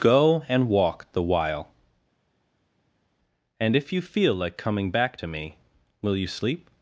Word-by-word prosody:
Go 150 +7 +6
and 125 0 +3
walk 100 -2 +1
the 90 - -1
while. 85 -3 -1 1.9
And 110 0 +2
if 140 +1 +2
you 185 -1 -1
feel 180 +3 +2
like 90 -2 -5
coming 100 -4 -2
back 120 +2 +1
to 85 - -8
me" 80 -1 -9 0.4
"Will 100 -2 0
you 95 - -1
sleep?" 125 - -4
105 Hz, 150 wpm, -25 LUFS, 90-140 Hz, 1.9 s, Go